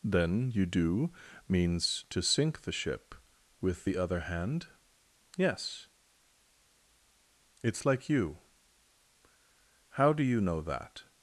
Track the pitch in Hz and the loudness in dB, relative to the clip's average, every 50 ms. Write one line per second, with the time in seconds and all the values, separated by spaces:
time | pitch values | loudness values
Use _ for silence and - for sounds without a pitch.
0 | - 110 92 87 85 82 90 113 127 131 110 98 95 87 - 92 85 82 87 110 | 0 2 2 2 2 2 0 0 -2 -2 0 0 0 0 2 2 2 2 2 0
1 | 151 175 - - - - - - - - 95 90 87 87 87 85 - - - - | 0 -4 -6 -12 -20 -20 -20 -20 -4 0 2 2 4 2 2 0 -2 -2 -4 -4
2 | - _ - 90 85 - - - 143 160 151 - - - - - - - 64 - | -8 _ -4 -2 0 2 2 2 2 0 -2 -4 -8 -8 -6 -4 -4 -4 -4 -6
3 | _ _ - - _ _ _ _ _ _ _ _ - 92 87 - - - - 92 | _ _ -20 -20 _ _ _ _ _ _ _ _ -2 -2 -2 0 -2 -2 0 0
4 | 92 85 90 85 - - 87 85 85 107 151 165 - - - _ _ _ _ _ | 0 0 -2 -4 -2 -4 -4 -2 -2 -2 -4 -4 -6 -10 -20 _ _ _ _ _
5 | _ _ _ _ _ _ - - 185 175 101 - - - - - - _ _ _ | _ _ _ _ _ _ -2 0 0 0 0 -4 -10 -12 -12 -12 -18 _ _ _
6 | _ _ _ _ _ _ _ _ _ _ _ _ _ _ _ _ _ _ _ _ | _ _ _ _ _ _ _ _ _ _ _ _ _ _ _ _ _ _ _ _
7 | _ _ _ _ _ _ _ _ _ _ _ _ - 113 107 - - 139 135 127 | _ _ _ _ _ _ _ _ _ _ _ _ -4 -4 -4 0 0 0 0 0
8 | - - 151 131 95 76 73 - _ _ _ _ _ _ _ _ _ _ _ _ | 0 0 2 2 2 0 -4 -12 _ _ _ _ _ _ _ _ _ _ _ _
9 | _ _ _ _ _ _ _ _ _ _ _ _ _ _ _ _ _ _ - - | _ _ _ _ _ _ _ _ _ _ _ _ _ _ _ _ _ _ 0 4
10 | 135 147 156 151 143 127 123 113 101 85 85 80 78 82 69 - - - _ - | 4 4 4 4 2 2 4 2 2 2 0 -2 -2 -4 -6 -6 -6 -12 _ -20
11 | - _ _ _ | -20 _ _ _